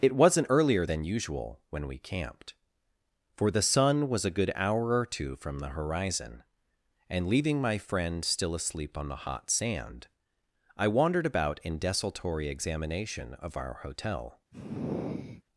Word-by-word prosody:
It 135 -1 +6
wasn't 165 +1 +8
earlier 130 - +5
than 80 -1 -2
usual 85 -6 -4
when 75 -1 -6
we 65 -1 -9
camped, - - -8 0.8
for 105 +1 +2
the 105 -1 +2
sun 140 +6 +6
was 110 -5 +1
a - - +1
good 95 +2 +1
hour 110 +5 +1
or 120 - 0
two 70 - -5
from 70 -1 -8
the 70 0 -7
horizon, 80 -4 -3 0.7
and 90 -1 -1
leaving 145 - +3
my 110 -3 +1
friend 85 -4 -3
still 85 0 +1
asleep 80 -3 -4
on 75 0 -6
the 65 - -7
hot - - -8
sand, - - 0 0.7
I 100 - +2
wandered 165 +10 +4
about 75 - 0
in 80 -1 -5
desultory 90 -4 -2
examination 80 +8 -5
of - - -10
our 65 -1 -7
hotel. - - -7
90 Hz, 150 wpm, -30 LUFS, 75-115 Hz, 0.8 s, wasn't